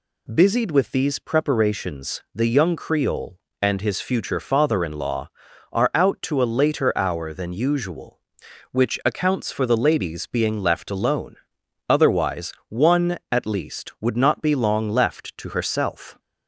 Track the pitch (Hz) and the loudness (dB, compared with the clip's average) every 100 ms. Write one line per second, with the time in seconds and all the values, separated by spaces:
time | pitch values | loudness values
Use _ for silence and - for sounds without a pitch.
0 | _ _ - 117 196 226 220 143 120 131 | _ _ -4 4 4 4 2 2 2 0
1 | 139 - - 160 156 117 107 104 92 71 | 0 -4 -2 -2 0 2 2 0 -6 -6
2 | 67 - _ 98 117 120 170 170 - 156 | -6 -8 _ -2 2 4 2 -2 -2 -2
3 | 117 73 65 - _ _ 101 98 104 98 | 0 -2 -6 -12 _ _ 0 0 -2 -2
4 | - 123 - 87 - 139 151 104 82 76 | -2 -2 -2 -6 0 0 2 0 -2 -4
5 | 69 67 69 _ - - _ - 123 147 | -4 -4 -8 _ -20 -20 _ 0 0 2
6 | 190 - - 143 120 117 151 151 131 - | 0 0 -4 0 0 2 0 2 -2 0
7 | 95 85 80 78 87 90 131 147 98 73 | -2 -2 -6 -6 -6 -2 -2 -2 -4 -10
8 | 65 _ _ - - - - 127 127 - | -12 _ _ -20 -20 -20 -6 0 0 0
9 | 127 - 185 190 - - 123 113 135 160 | -4 0 -2 0 -4 -2 2 4 4 2
10 | 87 85 - 120 110 107 92 82 - 98 | -2 -4 -4 0 0 0 0 0 -2 -2
11 | 117 143 67 - _ _ _ _ - 143 | 0 -2 -6 -16 _ _ _ _ -2 4
12 | 147 92 78 71 87 - _ 113 156 175 | 4 4 0 -4 -10 -12 _ 2 4 4
13 | 175 175 _ 123 107 101 73 - - _ | 2 -4 _ -2 0 -4 -4 -10 -10 _
14 | 113 113 135 - 151 143 110 107 110 113 | -2 2 0 2 0 2 2 2 0 2
15 | 113 - - - 90 90 - - 131 - | 0 -2 -18 -12 -4 -4 -2 -2 -2 -4
16 | - - _ _ | -18 -20 _ _